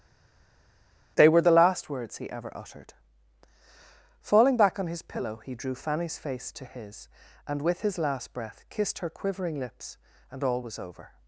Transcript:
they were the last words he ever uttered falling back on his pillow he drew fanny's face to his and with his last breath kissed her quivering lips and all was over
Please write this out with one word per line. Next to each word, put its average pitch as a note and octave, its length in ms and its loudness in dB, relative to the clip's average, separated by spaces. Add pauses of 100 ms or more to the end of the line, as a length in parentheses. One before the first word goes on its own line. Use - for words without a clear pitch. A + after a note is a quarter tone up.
(1160)
they D#3 140 10
were E3 120 6
the E3 100 6
last E3+ 380 4
words B2 280 -8
he C3 120 -8
ever A#2 260 -10
uttered - 380 -14 (1300)
falling A#3+ 360 6
back G3+ 220 2
on E3+ 80 -2
his E3 140 -6
pillow A2+ 420 -8
he B2+ 120 -8
drew C3 200 -4
fanny's D#3 420 -4
face C3 340 -8
to - 140 -14
his G#2+ 420 -14 (400)
and D3 140 -4
with E3+ 200 0
his G#3 160 -2
last C#3 360 -4
breath A2+ 360 -10
kissed - 300 -4
her E3 100 -6
quivering F3+ 480 -4
lips - 400 -10 (320)
and C3+ 140 -8
all B2+ 180 0
was A#2+ 180 -10
over F2+ 360 -12 (140)